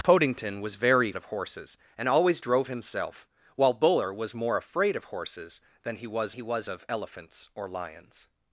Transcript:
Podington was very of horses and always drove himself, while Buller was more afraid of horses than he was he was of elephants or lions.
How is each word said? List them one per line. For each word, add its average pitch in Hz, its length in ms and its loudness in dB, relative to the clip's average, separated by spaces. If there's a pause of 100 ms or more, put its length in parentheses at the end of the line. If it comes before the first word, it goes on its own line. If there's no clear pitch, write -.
Podington 123 580 4
was 104 140 -6
very 120 400 4
of 90 100 -8
horses 92 520 -8 (200)
and 117 100 -4
always 165 320 4
drove 123 280 0
himself, 107 600 -8 (280)
while 135 180 4
Buller 113 400 2
was 107 200 -6
more 117 220 0
afraid 180 400 -2
of - 100 -8
horses 85 540 -10 (220)
than 113 140 -6
he 110 120 -12
was 107 280 -4
he 117 120 -12
was 110 260 -4
of 92 200 -10
elephants 95 680 -8
or 101 140 -8
lions. 85 580 -12 (240)